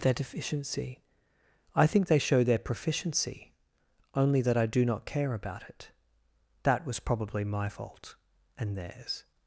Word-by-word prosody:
"Their 130 - +4
deficiency? 135 - -5 0.7
I - - +8
think 190 +3 +3
they 155 -3 +6
show 130 -2 +5
their 120 -1 +4
proficiency, 155 +8 -2 0.6
only 135 0 +4
that 120 -1 +2
I 115 - +4
do 120 +3 +3
not 115 -3 -1
care 145 -3 -1
about 110 - -7
it; - - -18 0.7
that - - +3
was - - -3
probably 110 -3 -2
my 105 0 -2
fault, 105 - -11 0.4
and 105 -3 -4
theirs." 90 -2 -7
125 Hz, 145 wpm, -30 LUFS, 105-140 Hz, 0.7 s, I